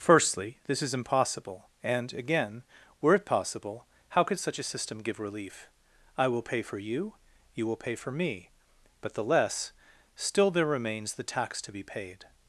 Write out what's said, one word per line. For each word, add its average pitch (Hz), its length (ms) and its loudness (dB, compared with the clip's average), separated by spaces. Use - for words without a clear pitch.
Firstly, 123 640 6
this 139 160 0
is 131 120 -2
impossible; 123 720 0
and, 123 300 -2
again, 123 500 -2
were 160 140 8
it 190 100 -2
possible, 107 600 -2
how 175 160 4
could 190 160 0
such - 180 -4
a 147 60 -6
system 110 380 -8
give 107 180 -4
relief? 101 480 -8
I 131 120 4
will 120 120 0
pay 117 200 -2
for 104 160 -8
you, 127 380 -6
you 110 140 -2
will 113 80 0
pay 117 200 -4
for - 140 -8
me; 131 400 -4
but - 140 -8
the 107 100 -2
less, 127 480 2
still 196 360 2
there 165 140 2
remains 113 500 -2
the 123 80 -8
tax - 400 -4
to 101 100 -14
be 98 100 -10
paid. 95 400 -10